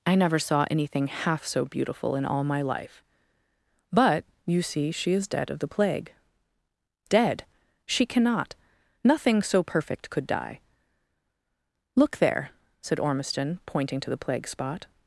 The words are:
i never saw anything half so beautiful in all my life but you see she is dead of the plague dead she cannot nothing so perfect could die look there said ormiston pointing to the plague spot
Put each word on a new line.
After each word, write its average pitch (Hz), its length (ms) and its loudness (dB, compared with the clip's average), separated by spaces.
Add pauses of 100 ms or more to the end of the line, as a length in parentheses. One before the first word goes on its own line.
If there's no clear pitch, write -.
i 180 100 4
never 170 240 4
saw 147 300 2
anything 147 380 0
half - 380 -2
so 139 200 -2
beautiful - 500 -4
in 139 100 -2
all 139 180 0
my 143 180 0
life - 420 -6 (880)
but 180 320 4 (220)
you 175 160 2
see 151 300 -4
she - 200 -2
is 196 160 0
dead 139 220 -4
of 151 80 -6
the 151 100 -4
plague - 460 -2 (960)
dead 202 340 4 (400)
she - 220 0
cannot 233 500 0 (480)
nothing 233 380 4
so 190 200 2
perfect - 460 -4
could 135 180 -4
die 62 360 -6 (1300)
look 294 200 4
there - 360 0 (280)
said - 180 -2
ormiston 143 680 -4
pointing 139 360 -4
to 123 100 -6
the 131 60 -4
plague - 280 -6
spot 135 400 -8 (200)